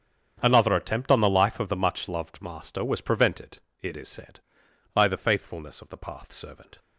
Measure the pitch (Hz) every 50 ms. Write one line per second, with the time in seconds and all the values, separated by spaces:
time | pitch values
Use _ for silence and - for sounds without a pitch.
0 | _ _ _ _ _ _ _ - - 123 123 120 107 107 98 87 - - 110 120
1 | 131 - 139 117 107 101 98 92 95 113 - - 104 92 98 90 95 90 - -
2 | - - 87 82 85 _ - - 101 87 82 80 - - - 95 104 135 120 -
3 | - - 113 104 123 104 - - - - - _ _ _ _ _ - 90 - 76
4 | 69 - - - - - _ - _ _ _ _ _ _ _ _ _ _ _ 104
5 | 104 101 92 - - 117 107 98 - - - 82 78 73 - - - _ - -
6 | - - 76 71 - _ - - - 76 71 - - _ - _ _ _ _